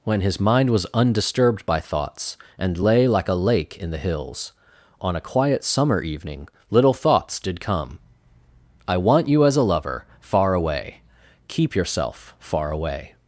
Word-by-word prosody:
When 110 -2 0
his 95 -1 -1
mind 120 +5 +4
was 105 -5 +1
undisturbed 115 -1 +2
by - - 0
thoughts - - -6 0.2
and 90 +1 -2
lay 120 +4 +5
like 110 - +1
a 95 - +2
lake 90 +2 0
in 85 - -8
the 80 - -6
hills 80 -6 -6 0.5
on 90 -2 -2
a - - -6
quiet 135 +8 0
summer 135 -8 +2
evening 75 -2 -9 0.2
little 125 +5 +6
thoughts - - +1
did 90 -2 -6
come. - - -5 0.9
"I 90 - 0
want 145 - +4
you 145 +1 +5
as 145 0 +4
a 145 - +5
lover, 100 - -1 0.2
far 95 -1 +2
away. 80 -3 -3 0.5
Keep - - -1
yourself - - -3
far 75 0 -4
away." 75 -2 -6
100 Hz, 165 wpm, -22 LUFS, 85-125 Hz, 0.9 s, little